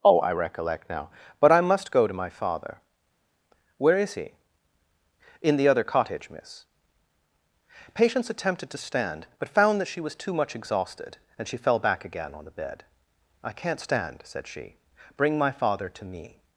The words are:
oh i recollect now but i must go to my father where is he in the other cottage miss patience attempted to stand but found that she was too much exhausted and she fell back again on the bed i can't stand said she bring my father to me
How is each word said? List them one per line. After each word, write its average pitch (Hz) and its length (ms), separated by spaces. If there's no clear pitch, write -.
oh 92 160
i 90 120
recollect 82 580
now 76 200
but 147 120
i 170 100
must 185 300
go 117 160
to 98 60
my 92 180
father - 480
where 156 200
is 202 180
he - 180
in 151 140
the 139 140
other 127 160
cottage - 440
miss - 360
patience 233 360
attempted 185 420
to - 60
stand 87 500
but 143 80
found 208 320
that 185 80
she - 140
was 151 160
too - 160
much 151 240
exhausted - 600
and 110 80
she 123 100
fell 120 220
back 104 240
again 80 320
on 76 120
the 80 120
bed 76 260
i 110 100
can't 165 260
stand 85 460
said - 220
she - 300
bring 151 200
my 143 140
father 101 360
to - 180
me 87 360